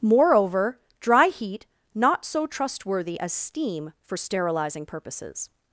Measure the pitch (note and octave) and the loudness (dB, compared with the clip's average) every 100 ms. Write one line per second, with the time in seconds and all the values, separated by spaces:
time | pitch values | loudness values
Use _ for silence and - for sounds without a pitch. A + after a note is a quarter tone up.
0 | A3 A#3 E4 A#3+ G3 F#3 G#3 C4 _ _ | 6 6 8 6 4 0 -2 -4 _ _
1 | A#3 A#3+ F4 - G#3 G3+ - _ _ G#3+ | 4 6 6 2 -8 -10 -14 _ _ 0
2 | B3 F4+ - D#4 D#4 - C4+ - F#3+ F#3+ | 2 0 -4 -4 -4 -4 -6 -6 -4 -4
3 | E3+ E3+ F3+ - - D4+ C#4+ D#3+ D3+ _ | -4 -6 -6 -6 -8 -6 -4 -4 -8 _
4 | _ F3+ - F#3+ F3 D#3+ D3+ D3+ D3+ D#3+ | _ -10 -4 -2 0 0 -2 -6 -10 -12
5 | - - D2+ - - _ _ | -12 -12 -12 -12 -14 _ _